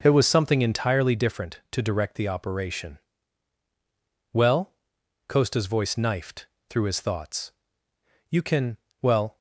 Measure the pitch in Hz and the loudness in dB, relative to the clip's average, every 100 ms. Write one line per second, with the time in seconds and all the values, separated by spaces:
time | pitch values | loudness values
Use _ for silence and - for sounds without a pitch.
0 | 147 147 131 165 151 139 117 107 127 135 | 6 6 4 2 2 2 2 0 0 2
1 | 131 117 117 - 85 - _ - 110 104 | 2 2 -2 -2 -12 -12 _ -4 -2 0
2 | 101 - 101 92 98 95 92 - 82 73 | -2 -4 -4 -4 -6 -6 -6 -8 -12 -16
3 | _ _ _ _ _ _ _ _ _ _ | _ _ _ _ _ _ _ _ _ _
4 | _ _ _ 113 120 147 190 _ _ _ | _ _ _ 2 4 2 -2 _ _ _
5 | _ _ - 139 123 123 95 110 101 - | _ _ -2 0 0 -2 -2 -2 -2 -2
6 | 113 95 - - - _ _ 120 104 - | -2 -4 -8 -20 -20 _ _ -4 -2 -4
7 | - 87 76 - - _ _ _ _ _ | -6 -6 -8 -12 -12 _ _ _ _ _
8 | _ _ _ 170 - 151 123 110 _ _ | _ _ _ -4 0 -2 -2 -6 _ _
9 | 131 113 107 _ | 2 2 0 _